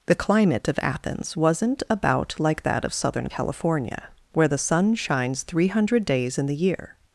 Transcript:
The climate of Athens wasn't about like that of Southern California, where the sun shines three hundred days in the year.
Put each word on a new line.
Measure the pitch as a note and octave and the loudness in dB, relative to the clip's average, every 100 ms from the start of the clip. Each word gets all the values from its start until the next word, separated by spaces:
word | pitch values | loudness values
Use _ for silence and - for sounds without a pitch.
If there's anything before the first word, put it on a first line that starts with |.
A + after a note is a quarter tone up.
| - | 2
The | |
climate | F3 - G#3+ G3+ A#2 - | 0 4 4 4 2 0
of | C#3+ | -2
Athens | C#3+ - - - - - | -2 -4 -6 -6 -8 0
wasn't | D#3+ E3 A3+ C#4 - | 2 2 -2 -2 -2
about | G#3+ C#3 C3 - - | 0 2 0 -2 0
like | D#3 D#3 | 0 0
that | - A#2 | -2 -2
of | - | -4
Southern | - C3+ A#2+ | -2 -2 -2
California, | B2+ - - - E3+ D#3 A2+ - - - _ | -6 -4 -6 -2 -2 -2 -4 -8 -14 -20 _
where | - D#3 | 2 2
the | C#3 | 2
sun | - E3 G3+ | 2 2 2
shines | A3+ - C#3 B2 C3+ | 0 0 -2 0 -4
three | - E3 F#3 | -4 0 2
hundred | A3 G#3 A#3+ | 2 2 2
days | G3+ C3 B2 C#3 | 2 0 0 -2
in | C#3+ | -2
the | C#3+ | 0
year. | F#3 E3 - - _ | 0 -2 -8 -20 _